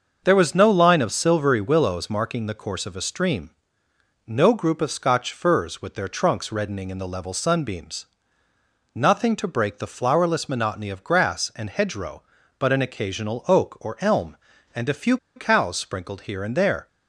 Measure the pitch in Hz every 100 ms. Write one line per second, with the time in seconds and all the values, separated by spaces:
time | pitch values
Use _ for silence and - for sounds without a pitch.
0 | _ _ - 196 170 175 220 185 170 175
1 | 110 - 165 170 143 120 101 160 117 87
2 | - 104 113 123 107 107 110 92 104 92
3 | - - 185 117 73 _ _ _ _ _
4 | _ _ - 113 175 226 165 160 151 -
5 | 135 123 - - 175 151 85 - 95 -
6 | 98 - 180 117 - 107 104 98 95 95
7 | 95 92 90 92 165 170 123 90 80 -
8 | - _ _ _ _ _ _ _ _ 110
9 | 143 202 233 214 190 120 104 - 107 -
10 | 123 156 175 165 - 127 110 101 101 95
11 | - 175 120 82 - - 107 - 202 101
12 | 82 73 _ _ _ _ 131 135 127 -
13 | 101 95 107 123 - 180 - - 110 -
14 | 196 185 82 - _ _ _ - 120 139
15 | 240 254 _ - - 220 98 90 - 95
16 | 90 98 - 98 101 139 196 95 - _